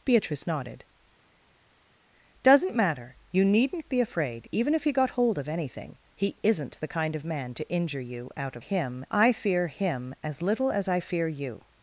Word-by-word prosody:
Beatrice 205 - +3
nodded. 140 -8 -4 1.6
'Doesn't 280 +8 +7
matter. 145 - 0
You 190 +1 +4
needn't 255 - +3
be 255 -2 +1
afraid, 145 - -2
even 265 +7 +1
if 315 -2 0
he 300 - +3
got 265 -1 +3
hold 240 -4 +2
of 145 0 -5
anything. 155 -4 -6 0.2
He 200 - -2
isn't 200 - 0
the 155 - -4
kind 160 -1 -2
of 155 -1 -5
man 140 -7 -5
to 155 - -6
injure 170 -6 -1
you 125 0 -9
out 135 -2 -5
of 120 - -12
him.' 130 -4 -3
'I 220 +4 +6
fear 185 -6 0
him 135 -6 -3
as 150 +1 -5
little 225 +8 +1
as 200 -1 -1
I 180 -1 +2
fear 170 -1 -2
you. 140 -8 -7
170 Hz, 185 wpm, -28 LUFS, 140-220 Hz, 1.6 s, Doesn't